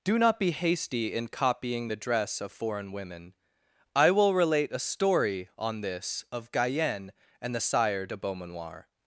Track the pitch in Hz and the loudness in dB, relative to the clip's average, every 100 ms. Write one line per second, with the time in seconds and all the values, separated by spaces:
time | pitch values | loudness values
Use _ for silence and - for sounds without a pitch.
0 | - 226 233 226 185 151 175 170 - 120 | 2 4 4 4 0 2 0 0 -2 -2
1 | 107 104 117 - 131 123 123 120 117 107 | 0 -2 -4 0 0 0 -4 -4 -4 -4
2 | 123 117 104 - 101 - 113 104 101 98 | 0 0 0 -4 -8 -4 -4 -4 -6 -8
3 | 92 87 87 _ _ _ _ _ _ 139 | -8 -10 -14 _ _ _ _ _ _ 4
4 | 160 196 202 185 165 151 147 127 - - | 6 6 4 4 4 4 0 -4 -6 0
5 | 196 175 113 95 90 - 110 110 101 90 | 2 4 2 -2 -8 -6 -4 -4 -4 -6
6 | - - - 123 113 131 123 139 151 101 | -6 -10 -8 -10 -4 -2 0 0 -2 -4
7 | 98 _ _ _ 123 120 - 127 110 98 | -10 _ _ _ -4 -2 0 2 2 0
8 | 95 104 98 92 87 87 82 85 - _ | -4 -4 -4 -4 -8 -8 -10 -12 -18 _